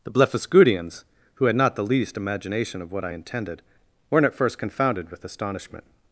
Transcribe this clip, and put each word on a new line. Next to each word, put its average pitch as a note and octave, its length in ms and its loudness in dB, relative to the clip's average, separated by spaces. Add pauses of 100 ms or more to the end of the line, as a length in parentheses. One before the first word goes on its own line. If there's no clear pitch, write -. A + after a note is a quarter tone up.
The - 80 -12
Blefuscudians, A#2 920 4 (320)
who C3 100 0
had A2+ 100 2
not C3 200 2
the G#2 80 -4
least A2+ 340 -2
imagination G2+ 640 -6
of E2+ 100 -14
what F#2+ 140 -6
I F2 100 -6
intended, E2+ 500 -10 (480)
weren't D3+ 160 6
at - 100 0
first B2 220 -2
confounded G2+ 520 -4
with F2 140 -16
astonishment. F#2 600 -10 (280)